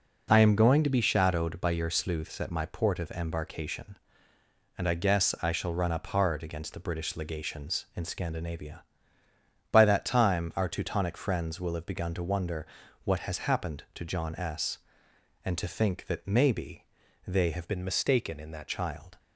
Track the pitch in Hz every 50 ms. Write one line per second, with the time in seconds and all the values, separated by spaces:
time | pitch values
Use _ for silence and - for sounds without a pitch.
0 | _ _ _ _ _ - 110 110 110 107 104 98 110 120 135 151 156 147 131 123
1 | - - - 101 92 92 87 85 82 82 82 85 - 87 85 82 82 82 - -
2 | - 95 87 80 80 - - - 82 - 87 82 78 - - - 117 104 92 92
3 | 85 - - 87 85 85 85 80 80 - - - 78 73 - - - - 104 _
4 | _ _ _ _ _ _ _ _ _ _ _ _ _ _ _ - 92 90 87 85
5 | 90 98 101 101 - - - - - 85 85 - - 87 85 87 90 87 82 82
6 | - - - 98 98 87 78 71 80 76 73 76 78 - - - - 90 82 80
7 | 76 - - 82 78 76 78 76 78 - - 76 71 76 - - - _ _ -
8 | 82 - - - 90 82 80 82 82 85 85 78 76 73 76 - _ _ _ _
9 | _ _ _ _ _ _ _ _ _ _ _ _ _ _ - 110 110 104 104 -
10 | - - - 123 117 101 92 85 85 85 - 92 95 90 - - 92 - - 104
11 | 95 85 - - - - 92 87 82 80 80 - 92 87 85 82 - - 92 -
12 | 85 85 82 92 87 87 98 98 92 85 85 78 76 - - - - - _ _
13 | _ 104 95 90 - - 95 - - - 135 123 - 87 76 71 - _ _ -
14 | 87 82 - 87 82 80 - - 90 82 78 - - - - - _ _ _ _
15 | _ _ _ _ _ _ _ _ _ 98 90 - - 90 - - 113 101 90 -
16 | - - 87 - _ - 98 117 147 139 104 - 71 71 85 - _ _ _ _
17 | _ _ _ _ _ 92 90 98 87 85 73 90 85 - 101 90 90 95 - -
18 | - - 135 123 - - 80 73 76 78 80 78 78 - - - 92 82 73 73
19 | - - - - _ _ _